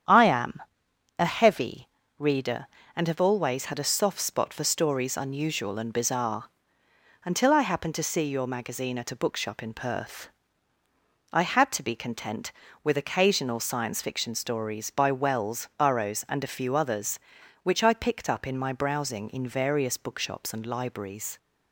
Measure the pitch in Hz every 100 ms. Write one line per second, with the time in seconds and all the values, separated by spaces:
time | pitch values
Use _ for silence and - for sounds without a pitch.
0 | - 208 220 123 120 - - _ _ _
1 | _ - 170 - 226 - 113 - - _
2 | _ _ 147 139 127 120 123 - - -
3 | 165 156 185 208 147 131 - 135 139 -
4 | 202 - - - - - 151 - 160 135
5 | 131 - 135 139 156 151 101 104 113 113
6 | 120 127 120 107 - _ _ _ _ _
7 | _ _ 180 180 254 302 214 170 165 160
8 | 156 175 151 135 127 123 120 123 127 123
9 | 117 123 - - - 107 113 - 123 110
10 | - - - _ _ _ _ _ _ _
11 | _ _ _ 165 175 247 277 - 123 113
12 | 123 113 110 110 - - - - 151 143
13 | - - 196 - 131 117 - 123 110 110
14 | - - - 110 - 117 110 107 - -
15 | 139 131 139 127 104 117 - - 147 123
16 | 104 107 - 143 131 - 127 143 143 104
17 | 104 - _ - - _ 180 180 226 226
18 | 247 - - 113 135 131 131 131 143 147
19 | 139 104 107 131 127 131 135 147 127 -
20 | - - - - - 110 110 123 127 107
21 | 98 104 - - _ _ _